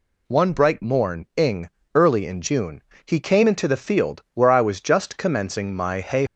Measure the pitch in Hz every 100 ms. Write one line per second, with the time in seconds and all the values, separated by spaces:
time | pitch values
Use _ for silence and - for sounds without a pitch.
0 | _ _ _ 131 185 139 147 160 110 131
1 | 98 85 - - 151 95 85 _ _ 156
2 | 170 113 87 92 82 143 87 73 _ _
3 | - 165 - 196 226 202 160 135 - 202
4 | 80 73 _ - 123 127 110 98 - 170
5 | - - 190 123 98 - 98 95 90 95
6 | - 131 135